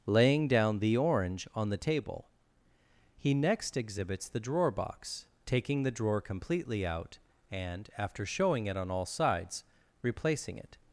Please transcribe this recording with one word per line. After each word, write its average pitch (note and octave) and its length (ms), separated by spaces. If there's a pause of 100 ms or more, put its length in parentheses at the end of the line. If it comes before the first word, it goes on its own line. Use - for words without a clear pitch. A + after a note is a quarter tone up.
Laying C3+ 420
down A2 320
the A2 180
orange G2+ 580
on G#2+ 140
the G2+ 80
table, C#3 500 (880)
he C#3 180
next D#3 420
exhibits G2+ 520
the A#2 120
drawer D3 300
box, - 560 (180)
taking C3+ 380
the C3 80
drawer G#2+ 300
completely G2+ 680
out, E2 320 (320)
and, F#2 380 (100)
after G#2 260
showing C#3 420
it F#2+ 100
on F#2 140
all F#2 140
sides, F#2 600 (360)
replacing C#3 560
it. - 220 (140)